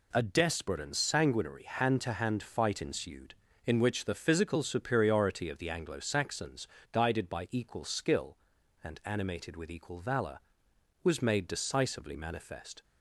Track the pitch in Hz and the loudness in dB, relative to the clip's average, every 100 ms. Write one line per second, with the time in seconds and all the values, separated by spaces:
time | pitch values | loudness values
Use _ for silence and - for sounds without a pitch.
0 | _ 117 110 160 165 - - 82 71 71 | _ 0 4 4 4 2 -2 -4 -4 -4
1 | - 151 156 113 76 69 - - 131 131 | 2 4 4 4 0 -6 -12 0 2 2
2 | 127 95 113 107 - - 113 98 71 69 | 0 0 0 0 -2 0 0 0 -6 -8
3 | 87 69 65 - _ _ - 117 120 120 | -10 -12 -16 -20 _ _ 0 4 4 2
4 | - 104 - 160 208 127 - 123 - 120 | -4 -2 2 2 2 0 0 -4 2 4
5 | 107 107 101 - 85 71 85 82 76 71 | 6 6 4 0 -6 -6 -6 -6 -8 -8
6 | - 143 139 - 71 64 - - - 113 | -2 -2 -2 -6 -10 -12 -18 -20 -4 2
7 | 120 110 92 85 90 123 117 92 69 - | 2 2 -2 -6 -4 -6 -6 -10 -6 -4
8 | - 127 65 - _ _ _ _ 82 78 | 2 2 2 -16 _ _ _ _ -12 -10
9 | - 104 95 85 - 82 82 85 - 87 | -6 -2 -2 -4 -10 -12 -10 -12 -10 -10
10 | 98 135 85 65 _ _ _ _ _ _ | -4 -4 -4 -10 _ _ _ _ _ _
11 | 185 156 117 104 87 85 - 135 131 - | 0 2 4 2 0 -6 -2 0 0 -2
12 | - 71 78 85 - - - - _ _ | -10 -8 -8 -8 -10 -14 -14 -18 _ _